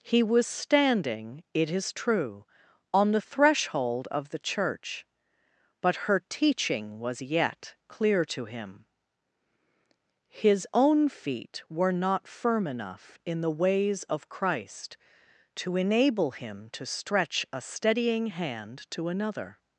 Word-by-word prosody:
He 235 0 +4
was 235 +1 +4
standing, 180 - +1
it 160 0 +2
is 185 +2 -2
true, 135 - -1 0.5
on 200 +2 +6
the 215 0 +3
threshold 165 - +2
of 145 0 -4
the 160 - -7
Church, - - -3 0.7
but 180 0 0
her 195 -3 +3
teaching 110 - 0
was 120 +2 -5
yet 155 +4 -1
clear 210 -6 +2
to 130 -4 -6
him. 110 -2 -12 1.4
His 200 -3 +2
own 295 +5 +6
feet 135 - -8
were 180 +3 +1
not 185 +1 0
firm 225 -5 0
enough 105 -8 -10
in 165 -1 -4
the 165 -1 0
ways 190 +4 +1
of 155 -2 -5
Christ - - -4 0.6
to 180 0 -4
enable 210 - +3
him 110 -2 -12
to 135 - -9
stretch 190 +6 0
a 130 - -7
steadying 225 - +1
hand 140 - -7
to 170 0 -4
another. 205 +4 -5
180 Hz, 125 wpm, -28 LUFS, 130-215 Hz, 1.4 s, on